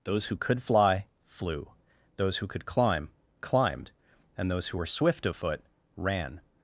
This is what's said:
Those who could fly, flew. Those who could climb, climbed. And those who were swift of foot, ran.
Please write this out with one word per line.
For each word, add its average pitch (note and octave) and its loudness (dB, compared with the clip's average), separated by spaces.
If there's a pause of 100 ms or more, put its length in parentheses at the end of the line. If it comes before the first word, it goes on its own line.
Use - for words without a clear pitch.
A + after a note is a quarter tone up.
Those G#2 0
who G#2 -2
could B2 0
fly, G2+ 4 (200)
flew. D#2+ -6 (460)
Those F#2+ 0
who G2 -4
could - -8
climb, F#2 0 (300)
climbed. G#2 0 (460)
And F#2+ 0
those F2+ 0
who F#2+ -4
were F2 -2
swift - 0
of F2 0
foot, D#2 -4 (340)
ran. F2+ -4 (240)